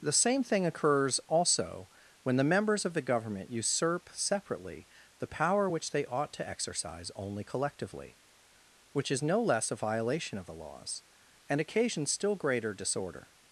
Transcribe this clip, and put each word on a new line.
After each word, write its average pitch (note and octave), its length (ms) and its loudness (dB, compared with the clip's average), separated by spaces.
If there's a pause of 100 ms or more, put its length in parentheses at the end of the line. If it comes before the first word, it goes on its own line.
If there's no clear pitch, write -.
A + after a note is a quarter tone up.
The C#3+ 100 0
same B3+ 300 4
thing G3+ 240 2
occurs C#3+ 600 2
also F#2 600 2 (340)
when B2+ 120 2
the C3+ 80 6
members G3+ 420 4
of E3+ 100 -2
the D#3 80 -2
government A2+ 480 -2
usurp E3 640 0
separately F2+ 760 -4 (320)
the B2 80 -4
power F#3+ 420 2
which E3 240 -2
they D3 140 0
ought C#3 280 -4
to - 140 -8
exercise F2 680 -8
only G2+ 280 -6
collectively; G#2+ 760 -6 (760)
which C#3 180 0
is C3+ 100 0
no F3+ 200 2
less B2+ 280 2
a A#2+ 60 -2
violation A2+ 600 -2
of F2+ 100 -8
the E2 80 -14
laws, D2 480 -10 (480)
and C#3+ 100 2
occasions F#3+ 520 0
still G3+ 240 2
greater A#2 400 0
disorder. F#2+ 540 -4 (220)